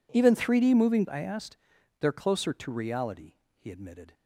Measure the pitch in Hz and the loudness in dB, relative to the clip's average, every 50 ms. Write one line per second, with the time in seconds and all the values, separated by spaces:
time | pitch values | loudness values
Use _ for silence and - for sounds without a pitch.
0 | _ _ - 240 247 247 226 - - - 240 247 247 254 254 233 226 233 226 220 | _ _ 0 6 6 6 6 4 0 0 2 4 4 4 6 6 4 4 2 0
1 | 196 - 139 143 151 185 202 220 - - - _ _ _ _ _ _ _ _ _ | -2 -2 -6 -8 -8 -8 -8 -10 -12 -14 -20 _ _ _ _ _ _ _ _ _
2 | - 147 143 - - 196 196 185 - 170 143 _ - 143 120 117 110 113 117 123 | -2 -2 -2 -2 -2 -2 -2 -2 -4 -6 -6 _ -10 -8 -8 -6 -6 -4 -4 -4
3 | 127 113 92 82 80 82 _ _ _ _ _ _ _ 107 90 90 101 87 80 85 | -4 -6 -8 -12 -16 -20 _ _ _ _ _ _ _ -16 -14 -12 -14 -16 -16 -18
4 | 82 80 _ _ _ | -20 -20 _ _ _